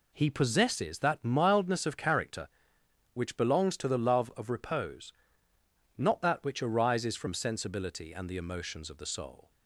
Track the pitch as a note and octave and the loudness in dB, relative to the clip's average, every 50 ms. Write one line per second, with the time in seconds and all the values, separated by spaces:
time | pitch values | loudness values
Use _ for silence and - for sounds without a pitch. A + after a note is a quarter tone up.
0 | _ _ _ - D3 D3+ - - C#3+ A#2+ A2 F3 A#3 B3 - - F#2+ D#2 D#2 - | _ _ _ 0 0 0 4 2 2 4 4 4 4 4 2 -4 -6 -6 -4 0
1 | - C#3+ D#3 - - A#2 B2 D3 E3 F#3+ G3+ G#3 F#3+ F3+ F#3 - - D#3 C3 - | 0 0 0 0 -2 0 2 4 6 6 6 4 4 2 -2 -2 -2 -4 -4 -2
2 | - D#3 D#3 B2+ D#2+ - - - D#2 - _ _ _ _ _ _ _ _ _ _ | 0 2 2 2 0 -2 -8 -10 -10 -12 _ _ _ _ _ _ _ _ _ _
3 | _ _ _ B2 B2 - - - A#2+ A#2 C#3 F3 F#3+ F#3+ - - - C3+ C3 B2 | _ _ _ -4 -4 -4 0 0 2 4 4 4 2 2 0 -2 -2 0 0 2
4 | A#2 B2+ B2 B2 A#2+ A#2+ - - A2 A2+ B2 A2 - - E3 D3 G2+ D#2 C2+ - | 4 4 4 4 2 0 -6 -10 -6 -4 -6 -6 -4 -4 -4 -2 -2 -6 -8 -12
5 | - - _ _ _ _ _ _ _ _ _ _ _ _ _ _ _ _ _ - | -16 -20 _ _ _ _ _ _ _ _ _ _ _ _ _ _ _ _ _ 0
6 | A#2+ G3 - - - F3 D#3+ - - C#3 C3+ - C3 A#2 A2 A2+ A2+ B2 A#2+ A#2 | 2 2 2 2 0 0 0 0 -4 -6 -4 -2 -2 0 2 4 4 4 4 2
7 | A#2 A#2 G#2 - - - F2 - - A#2+ A2 G#2 - G2 F2+ G2 F#2 F2+ - - | 0 -2 -4 -4 -6 -6 -6 -4 -4 -4 -4 -4 -6 -6 -4 -4 -4 -4 -6 -8
8 | E2+ D#2+ E2 F2+ F#2 F2+ F#2 F2+ E2+ E2+ F2+ F2 E2+ - - D#2+ D#2 D#2 - D2+ | -14 -10 -8 -8 -6 -4 -4 -4 -4 -4 -6 -6 -6 -8 -10 -10 -12 -12 -12 -10
9 | - - - - D#2 C2 B1+ - - _ _ _ _ | -8 -8 -6 -6 -8 -10 -12 -18 -20 _ _ _ _